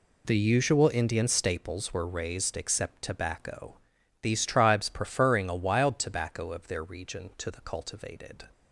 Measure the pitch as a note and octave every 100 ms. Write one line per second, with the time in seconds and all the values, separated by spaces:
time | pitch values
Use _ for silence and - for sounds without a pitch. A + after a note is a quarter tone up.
0 | _ _ - A2 G#2+ A#2+ - D3+ D3+ A#2+
1 | A#2 A2+ A2+ - F#2+ F2 - F2 - F#2
2 | E2+ F2 E2 F2+ - E2+ - - E2+ _
3 | - G2+ E2 E2 - - - - _ _
4 | _ _ A2+ A2 - C3 A2 G#2 - -
5 | G#2 - C3 A#2 F#2 F2+ F#2 A2 C#3+ A#2+
6 | - F#2+ D#2+ - E2+ E2+ - F2 E2 F2+
7 | F#2 G2 F2+ - - - - E2 - G2+
8 | - - - - - _ _